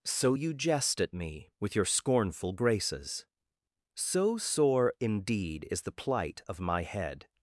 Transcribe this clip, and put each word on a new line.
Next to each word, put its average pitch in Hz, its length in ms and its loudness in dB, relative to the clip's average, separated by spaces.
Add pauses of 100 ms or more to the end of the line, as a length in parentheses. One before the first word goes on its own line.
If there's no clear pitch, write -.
So - 300 2
you 147 220 0
jest 143 480 0
at 87 120 0
me, 80 360 -8 (100)
with 104 160 -4
your 101 100 4
scornful 98 680 0
graces? 95 720 -2 (680)
So 208 440 0
sore 131 600 4
indeed 101 720 -2
is - 140 -2
the - 80 -6
plight 110 560 -4
of 90 120 -8
my 87 220 0
head 82 480 -8 (140)